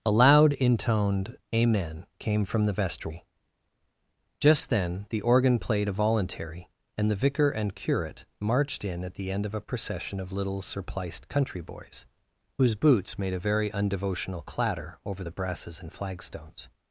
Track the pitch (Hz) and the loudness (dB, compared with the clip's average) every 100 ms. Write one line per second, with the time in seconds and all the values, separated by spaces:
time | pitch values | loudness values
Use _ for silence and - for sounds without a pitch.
0 | - 107 131 147 151 143 123 120 - 110 | 2 6 8 8 6 4 2 2 2 2
1 | 101 98 98 - _ 113 117 107 82 80 | 2 0 -2 -10 _ 2 4 2 0 -6
2 | - _ 110 107 98 110 104 98 95 - | -12 _ 0 0 2 2 2 2 -2 -2
3 | - 82 _ _ _ _ _ _ _ _ | -6 -8 _ _ _ _ _ _ _ _
4 | _ _ _ _ 147 151 - 107 90 92 | _ _ _ _ 4 4 2 0 0 -4
5 | 104 107 117 123 127 123 - 104 101 95 | -4 -2 4 4 4 2 2 0 0 0
6 | 107 113 98 - 85 85 - _ _ - | 2 2 0 -4 -8 -10 -14 _ _ -2
7 | 107 98 135 - 147 110 104 - - 120 | 0 2 0 2 0 0 -4 -4 -2 -2
8 | 80 - - _ 104 123 143 - 101 87 | -4 -10 -20 _ 0 0 0 -4 -4 -4
9 | 92 - 95 98 101 104 - 120 - 95 | -6 -6 -4 -4 -4 -6 -6 -4 -4 -4
10 | - 98 92 95 98 98 - 101 - - | -6 -6 -4 -4 -4 -4 -4 -6 -6 -6
11 | 90 - - 143 139 90 80 - - - | -6 -8 -2 0 0 -4 -10 -12 -12 -14
12 | - _ _ _ _ - 127 107 151 113 | -16 _ _ _ _ 0 2 4 4 4
13 | - - 95 92 101 107 107 101 101 95 | 2 -4 -2 -2 0 0 0 0 0 0
14 | 98 92 - 90 - - 117 90 87 - | -2 -4 -4 -8 -8 -4 -2 -2 -8 -10
15 | 101 95 85 - 92 87 - 80 80 - | -8 -6 -6 -4 -4 -4 -6 -8 -12 -8
16 | 95 90 - 78 78 - - _ _ | -6 -4 -6 -8 -14 -16 -18 _ _